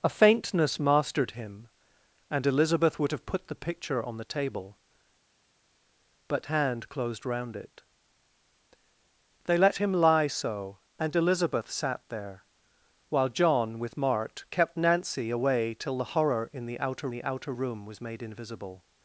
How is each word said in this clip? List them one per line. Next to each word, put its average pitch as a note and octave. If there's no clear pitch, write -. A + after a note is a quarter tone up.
A F3
faintness G#3
mastered C#3+
him, A2
and C#3
Elizabeth D#3
would D3
have -
put -
the -
picture C#3
on A#2
the A2+
table, G#2+
but C#3+
hand C#3
closed A#2+
round A#2+
it. -
They F3
let G3
him G3+
lie D#3+
so, G#2
and D#3
Elizabeth E3
sat -
there, G2+
while C3+
John, A#2+
with A#2
Mart, B2
kept -
Nancy E3+
away A#2+
till C3+
the B2+
horror C3
in A#2+
the A#2+
outer C3
the A#2+
outer C3
room A#2
was G#2+
made A2+
invisible. G#2